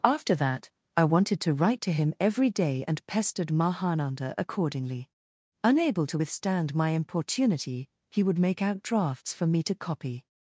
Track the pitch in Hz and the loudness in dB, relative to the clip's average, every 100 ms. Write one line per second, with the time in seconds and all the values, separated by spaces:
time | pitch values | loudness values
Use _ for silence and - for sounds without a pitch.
0 | 240 302 - 160 139 127 - _ _ - | 2 2 0 0 0 -2 -8 _ _ 2
1 | 160 165 196 175 170 143 185 247 - 156 | 4 4 2 0 0 2 2 0 -2 0
2 | 151 - 202 214 262 202 160 131 - 151 | 0 0 -2 2 0 2 0 0 -2 -6
3 | - 208 - - 160 156 170 180 180 160 | -2 -4 -2 -4 -2 2 0 0 -2 0
4 | 143 131 131 - - - 160 139 127 127 | -2 -4 -6 -4 -4 -2 -2 -2 -6 -6
5 | 127 _ _ _ _ _ 220 285 330 185 | -10 _ _ _ _ _ 2 4 2 0
6 | 147 156 156 - 196 185 156 147 160 160 | 0 0 -2 -2 -2 0 0 0 2 0
7 | 160 - - - 262 156 - 127 135 _ | -2 -4 -4 0 0 0 -4 -8 -10 _
8 | _ - 196 175 180 185 196 196 - 226 | _ 0 2 2 0 0 -2 -4 -2 0
9 | 160 131 - - 165 165 160 190 - 156 | 0 -2 -10 -2 0 2 0 -4 -4 -6
10 | 135 120 _ _ | -6 -8 _ _